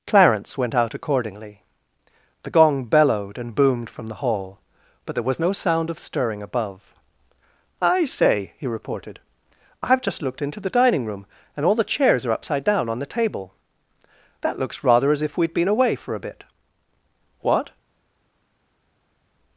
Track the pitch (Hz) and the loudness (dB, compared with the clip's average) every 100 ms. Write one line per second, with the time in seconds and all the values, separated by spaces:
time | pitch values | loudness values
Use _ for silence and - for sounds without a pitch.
0 | - 208 165 107 - - 123 123 117 120 | 4 6 8 4 -4 -6 -2 0 0 -4
1 | - 135 110 98 107 104 _ _ _ _ | -2 -2 -2 -10 -16 -18 _ _ _ _
2 | _ _ _ _ 143 165 156 139 120 151 | _ _ _ _ 0 4 6 4 2 4
3 | 147 107 101 101 120 110 139 123 117 - | 4 2 -4 -8 -6 2 2 2 -6 -10
4 | 110 107 131 104 95 98 _ _ _ _ | -10 -4 -2 -2 -6 -14 _ _ _ _
5 | - 131 113 127 170 196 185 165 160 160 | -6 -4 -2 0 -2 -2 -2 -2 -2 -6
6 | - 156 120 104 104 127 104 95 _ _ | -6 -2 -2 -4 -4 -4 -4 -8 _ _
7 | _ _ _ _ _ _ _ _ 285 370 | _ _ _ _ _ _ _ _ 0 2
8 | 302 - 160 104 98 _ 131 113 - 107 | -2 2 2 2 -4 _ -6 -6 -6 -10
9 | 98 98 _ _ _ _ _ _ - 254 | -10 -18 _ _ _ _ _ _ 0 0
10 | 233 - 135 - 147 190 185 240 254 170 | 0 -4 -6 -4 -6 -6 -2 2 2 2
11 | 110 101 95 _ _ - 151 226 - - | -2 -6 -10 _ _ -2 0 2 -2 0
12 | 262 131 123 - - 143 139 202 117 113 | 2 2 0 -4 -2 -2 0 0 -2 -4
13 | 135 240 226 110 95 _ _ _ _ _ | -4 -2 -2 -4 -10 _ _ _ _ _
14 | _ _ _ _ - - 131 - 131 120 | _ _ _ _ -6 -4 -6 -2 4 4
15 | 139 147 151 - 165 170 175 214 254 139 | 4 0 -2 -2 -2 0 0 2 0 0
16 | - 107 104 - - _ _ _ _ _ | -6 -8 -8 -14 -20 _ _ _ _ _
17 | _ _ _ _ - 143 294 _ _ _ | _ _ _ _ 0 0 0 _ _ _
18 | _ _ _ _ _ _ _ _ _ _ | _ _ _ _ _ _ _ _ _ _
19 | _ _ _ _ _ | _ _ _ _ _